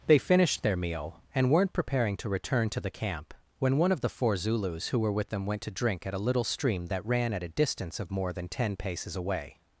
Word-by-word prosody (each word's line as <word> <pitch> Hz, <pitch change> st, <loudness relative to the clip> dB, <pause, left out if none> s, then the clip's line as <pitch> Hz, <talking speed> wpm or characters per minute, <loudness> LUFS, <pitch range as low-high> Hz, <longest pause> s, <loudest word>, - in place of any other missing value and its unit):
They 155 Hz, -, +10 dB
finished 180 Hz, +2 st, +4 dB
their 105 Hz, -3 st, +3 dB
meal, 85 Hz, -2 st, -5 dB
and 130 Hz, -1 st, +3 dB
weren't 185 Hz, +5 st, +5 dB
preparing 125 Hz, -, 0 dB
to 110 Hz, -, -5 dB
return 110 Hz, +4 st, 0 dB
to -, -, -3 dB
the -, -, -4 dB
camp, -, -, -5 dB, 0.3 s
when 135 Hz, 0 st, +3 dB
one 175 Hz, +4 st, +4 dB
of 190 Hz, -, +1 dB
the -, -, +1 dB
four 115 Hz, -5 st, +1 dB
Zulus 95 Hz, -3 st, -1 dB
who 125 Hz, -, +1 dB
were 110 Hz, -1 st, +1 dB
with 105 Hz, +1 st, -2 dB
them 100 Hz, -2 st, -3 dB
went 105 Hz, +1 st, -2 dB
to 110 Hz, -, -6 dB
drink 100 Hz, -2 st, -1 dB
at 95 Hz, -, -4 dB
a 95 Hz, -, -2 dB
little 125 Hz, +4 st, +1 dB
stream 105 Hz, -7 st, -1 dB
that 95 Hz, +2 st, -3 dB
ran 120 Hz, -1 st, +1 dB
at 95 Hz, -3 st, -3 dB
a -, -, -4 dB
distance 90 Hz, -, -1 dB
of 100 Hz, -4 st, -6 dB
more 95 Hz, -2 st, -2 dB
than 90 Hz, -1 st, -7 dB
ten 105 Hz, +2 st, -1 dB
paces 95 Hz, -1 st, -5 dB
away. 90 Hz, -5 st, -4 dB
105 Hz, 245 wpm, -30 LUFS, 95-125 Hz, 0.3 s, They